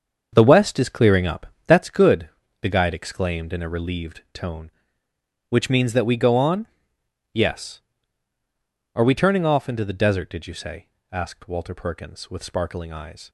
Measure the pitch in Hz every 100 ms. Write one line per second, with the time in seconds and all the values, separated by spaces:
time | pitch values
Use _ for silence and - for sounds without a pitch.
0 | _ _ _ - 113 175 208 - 127 -
1 | 110 95 87 87 - _ - 175 - -
2 | 190 92 82 _ _ _ 101 95 87 82
3 | - - 90 85 82 87 82 85 85 87
4 | 82 - _ - 92 80 78 _ _ _
5 | _ _ _ _ _ 120 - 131 123 120
6 | 110 120 120 120 143 190 226 _ _ _
7 | _ _ _ 110 98 - - - _ _
8 | _ _ _ _ _ _ _ _ _ -
9 | 120 135 185 196 160 143 - 117 101 95
10 | 104 95 87 85 85 82 78 80 _ _
11 | _ 92 87 - - 87 - - 87 82
12 | 82 82 - 90 - 92 87 90 82 80
13 | 78 - -